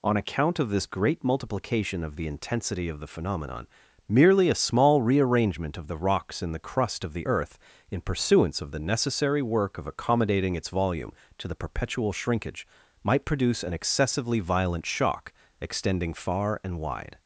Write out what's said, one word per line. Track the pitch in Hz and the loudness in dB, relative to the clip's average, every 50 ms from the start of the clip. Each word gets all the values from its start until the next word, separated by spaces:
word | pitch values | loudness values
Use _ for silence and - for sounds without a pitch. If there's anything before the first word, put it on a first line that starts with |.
| - | 2
On | 101 104 | 2 0
account | 104 - - - - 143 165 170 | 0 0 -2 0 2 2 2 2
of | - 139 107 | 0 0 2
this | 101 98 - | 2 0 0
great | - - 92 98 123 165 - - | -2 -2 0 2 0 0 0 0
multiplication | 127 131 135 - 104 107 95 - - 123 110 98 - - 87 82 | 0 0 0 -2 -4 -6 -6 -2 -2 -2 0 0 -2 -4 -4 -4
of | 78 73 | -6 -6
the | 80 82 | -6 -6
intensity | 78 73 71 - - 120 117 - - 107 87 87 82 | -6 -6 -6 -6 -4 -4 -4 -2 -4 -4 -4 -4 -4
of | 78 73 | -4 -6
the | 76 - - | -10 -10 -8
phenomenon, | 82 80 95 98 82 76 64 64 60 58 _ _ - - _ _ - _ - | -6 -4 -4 -4 -4 -4 -6 -8 -12 -12 _ _ -20 -20 _ _ -20 _ 2
merely | 104 123 156 185 196 196 185 165 | 6 8 8 8 8 6 4 4
a | 117 | 2
small | - - - - 120 135 147 151 143 117 | 0 0 0 4 4 6 6 6 4 4
rearrangement | 113 135 147 139 123 123 120 113 101 82 80 82 76 - | 4 4 4 4 4 4 4 4 2 0 -2 -8 -8 -8
of | 90 80 | -10 -8
the | 76 85 | -8 -6
rocks | 78 85 95 98 90 - - - - | -2 0 0 0 0 -2 -6 -10 -6
in | 90 85 80 | -6 -4 -4
the | 80 - | -6 -8
crust | - - 131 127 110 - - - | -4 -2 -2 -2 -2 -4 -8 -8
of | 85 76 | -6 -6
the | 87 - | -6 -2
earth, | 139 120 87 76 - - - _ - - - _ - | 0 0 0 -2 -4 -10 -20 _ -20 -20 -20 _ -8
in | 98 87 | -8 -6
pursuance | - - 85 - - - 202 190 110 80 - - | -4 -4 -4 -4 4 6 6 6 6 4 0 -6
of | 87 73 | -8 -8
the | 71 78 | -6 -4
necessary | 76 85 110 - - 143 - - 147 139 143 147 | -2 -2 0 0 0 -2 -2 0 0 0 2 0
work | 135 110 113 110 101 98 - | 0 2 2 2 0 0 -4
of | - 71 76 | -8 -10 -10
accommodating | - - - - 120 120 113 101 101 98 95 95 90 | -10 -6 0 2 2 2 4 4 2 2 2 0 -2
its | 80 - - | -2 -6 -4
volume | - 95 95 95 87 80 60 53 - - - _ _ - | 0 0 0 2 0 -2 -6 -10 -14 -18 -20 _ _ -12
to | - 87 | -8 -8
the | 82 | -8
perpetual | _ - - _ - 120 - - - 113 104 | _ -8 -4 _ -4 -4 -2 -2 -2 -2 -2
shrinkage, | 92 - - 127 120 107 - 76 - - - _ _ - _ _ _ _ - | -2 -2 -2 0 0 0 -2 -6 -10 -12 -18 _ _ -20 _ _ _ _ 0
might | 113 131 143 - | 2 2 2 2
produce | - 156 135 127 123 113 - - | -2 0 2 2 2 2 0 -2
an | 90 85 | -6 -6
excessively | 82 - - - - 139 127 - 151 123 120 117 113 | -4 -4 -2 0 2 0 2 0 -4 -2 0 0 0
violent | 92 85 90 92 92 90 87 82 - | 0 2 2 2 2 2 0 -2 -4
shock, | - - - 139 98 - - _ - _ _ - _ _ _ | -6 -2 0 0 0 0 -4 _ -18 _ _ -20 _ _ _
extending | - - - - - 104 95 87 87 82 80 | -10 -8 -8 -4 0 0 0 0 0 -2 -4
far | - - 95 90 95 101 104 107 - - | -4 -4 -2 -2 0 0 -2 -2 -4 -4
and | 95 87 80 | -6 -6 -4
wide. | 78 73 62 50 50 - - - _ | -4 -4 -6 -6 -8 -14 -18 -20 _